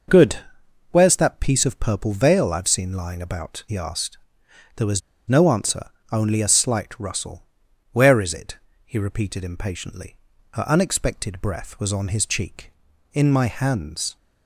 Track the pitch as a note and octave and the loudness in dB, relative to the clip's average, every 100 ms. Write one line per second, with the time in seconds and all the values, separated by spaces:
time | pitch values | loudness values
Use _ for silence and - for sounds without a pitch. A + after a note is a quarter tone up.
0 | - F3+ B2 - - - _ _ _ E3+ | 6 6 6 2 -12 -20 _ _ _ 4
1 | F#3 - D#3 - - C3+ C#3 - - G2+ | 4 4 0 0 0 0 0 -2 -2 -2
2 | A2 G2 C#3 F#3+ A2+ E2 F#2 - F#2 F#2+ | -4 0 2 2 0 -2 -2 -2 -4 -6
3 | F2 F2+ F2 F2 D#2 - - G2+ E2 - | -8 -10 -8 -8 -10 -14 -8 -8 -6 -8
4 | - - _ _ _ - _ - G#2+ G2+ | -10 -12 _ _ _ -20 _ -4 -2 -2
5 | _ _ - C3+ F3 A2 - - - _ | _ _ 2 6 6 4 -2 -6 -10 _
6 | _ A2+ G#2+ A2 G#2 - - A2 - - | _ -2 0 0 2 2 2 -2 -4 -10
7 | F#2+ - - E2+ _ _ _ _ _ A#2 | -8 -8 -10 -14 _ _ _ _ _ 4
8 | C#3 B2 F#2 - - - _ _ _ A2+ | 6 6 2 -8 -12 -18 _ _ _ -4
9 | G2+ - G2+ G2 F2+ F2 G2+ F2 - - | -4 -4 -4 -6 -8 -6 -6 -8 -12 -14
10 | - _ _ _ _ - A#2 D#3 F#3+ - | -16 _ _ _ _ -8 2 2 2 0
11 | C3 - G#2+ F#2 G#2+ F#2 - - G2+ G2+ | -2 -4 -10 -4 -4 -4 -10 -8 -4 -4
12 | G2 G#2+ - - G2+ - - _ _ _ | -2 -2 -2 -4 -6 -10 -20 _ _ _
13 | _ D3 C#3+ C3+ B2 - C3+ A#2+ D2 D#2+ | _ 2 2 4 0 -2 -2 -2 -6 -8
14 | - - _ _ | -8 -10 _ _